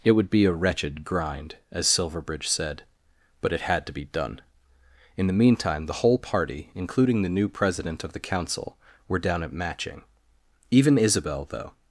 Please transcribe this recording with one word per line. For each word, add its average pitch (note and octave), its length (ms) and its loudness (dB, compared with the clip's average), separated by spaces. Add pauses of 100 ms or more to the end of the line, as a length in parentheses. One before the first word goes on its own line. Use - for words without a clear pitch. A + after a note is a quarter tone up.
It A2+ 80 6
would A2 200 4
be G#2 140 6
a F#2 80 4
"wretched D#2+ 500 -2
grind," D#2 540 -6 (140)
as E2+ 160 -2
Silverbridge D#2+ 600 -2
said, - 360 -4 (560)
but - 140 -2
it E2 80 -2
had F2 240 -2
to - 80 -12
be D2 120 -8
done. C#2 360 -6 (760)
In F#2 120 0
the F#2 60 2
meantime F#2+ 520 2
the - 160 -6
whole A#2+ 160 6
party, - 560 -4
including A2+ 480 2
the F#2 80 0
new G2 180 2
President F2 560 -2
of - 100 -10
the - 60 -10
Council, - 580 -6 (300)
were F#2 120 -2
down E2+ 240 -2
at D#2+ 100 -8
Matching. - 480 -8 (720)
Even C#3 260 6
Isabel, D#2 480 0
though - 280 -12 (160)